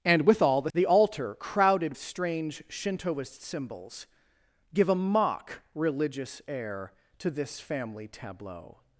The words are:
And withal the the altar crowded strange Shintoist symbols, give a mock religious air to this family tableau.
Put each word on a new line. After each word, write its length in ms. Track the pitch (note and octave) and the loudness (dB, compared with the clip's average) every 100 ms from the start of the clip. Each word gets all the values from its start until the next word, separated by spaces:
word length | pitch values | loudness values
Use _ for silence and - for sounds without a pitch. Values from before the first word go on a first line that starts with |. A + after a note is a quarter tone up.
And 220 | F3 E3+ | 4 6
withal 360 | D#3 A3 D3+ C3 | 6 6 4 4
the 100 | C#3+ | 0
the 120 | E3+ | 0
altar 500 | F#3 F#3+ G#3+ - A#2 | 4 6 6 0 -8
crowded 640 | G#2 - G#3 F#3+ F#3+ D#3+ - | -8 -6 4 4 4 0 -6
strange 680 | - - F3 E3 D#3 D3 - | -12 -6 -4 -2 -6 -8 -14
Shintoist 760 | - G3+ F#3 F3+ C#3+ C3 - | -8 -6 -4 -4 -4 -8 -12
symbols, 640 | - D#3+ B2+ G2 G2 - - _ _ _ _ _ _ | -8 -8 -6 -10 -12 -16 -18 _ _ _ _ _ _
give 140 | E3 F3+ | 2 4
a 60 | |
mock 680 | F#3 F#3+ G#3+ F#3+ F#2 - - _ | 4 2 2 2 0 -10 -18 _
religious 640 | D3+ D#3+ C#3 D3+ C3+ B2+ - - | -2 0 2 -2 -2 -10 -10 -10
air 440 | C#3 A2 G2 F#2+ _ _ _ | -8 -6 -8 -10 _ _ _
to 120 | F3+ | -6
this 300 | C#3+ C3+ - | -4 -6 -8
family 480 | - D3 A#2 G#2+ G#2+ | -8 -6 -6 -10 -14
tableau. 680 | - G#2+ F#2+ G2+ F2 - - _ | -14 -14 -12 -12 -12 -14 -20 _